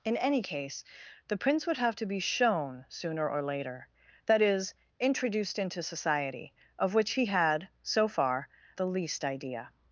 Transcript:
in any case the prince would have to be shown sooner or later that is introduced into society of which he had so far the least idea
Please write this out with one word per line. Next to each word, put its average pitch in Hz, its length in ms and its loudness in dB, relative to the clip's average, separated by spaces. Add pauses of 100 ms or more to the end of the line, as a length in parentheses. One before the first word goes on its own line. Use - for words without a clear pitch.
in 226 140 0
any 277 240 2
case 143 420 -6 (440)
the 208 100 -2
prince 302 300 2
would 320 100 0
have 240 200 0
to 220 100 -4
be 196 120 -4
shown 151 720 0
sooner 160 400 -2
or 143 140 0
later 139 440 -6 (380)
that 220 160 6
is 196 320 2 (260)
introduced 233 600 0
into 180 240 -2
society 143 720 -4 (260)
of 190 160 0
which 220 160 4
he 262 160 2
had 170 400 2 (160)
so 220 240 2
far 131 400 0 (300)
the 190 100 0
least 180 380 -2
idea 135 460 -6 (200)